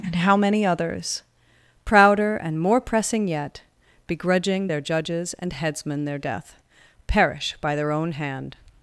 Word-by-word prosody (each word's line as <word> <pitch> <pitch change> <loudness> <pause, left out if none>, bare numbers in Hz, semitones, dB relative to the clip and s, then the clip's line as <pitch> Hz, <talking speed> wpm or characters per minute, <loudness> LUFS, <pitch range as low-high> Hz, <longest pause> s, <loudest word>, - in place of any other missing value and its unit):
And 180 -2 -6
how 190 +3 +5
many 205 +1 +2
others, 170 -2 -2 0.6
prouder 210 0 +7
and 160 -5 -5
more 215 +9 +3
pressing 225 -3 0
yet, 150 -4 -6 0.5
begrudging 185 +3 0
their 155 -5 -3
judges 170 +3 -3
and 180 -1 -7
headsmen 150 -1 -5
their 145 0 -5
death, - - -8 0.5
perish - - +1
by 150 -1 -1
their 150 0 -2
own 160 +3 -2
hand! 140 -3 -8
170 Hz, 145 wpm, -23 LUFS, 150-200 Hz, 0.6 s, prouder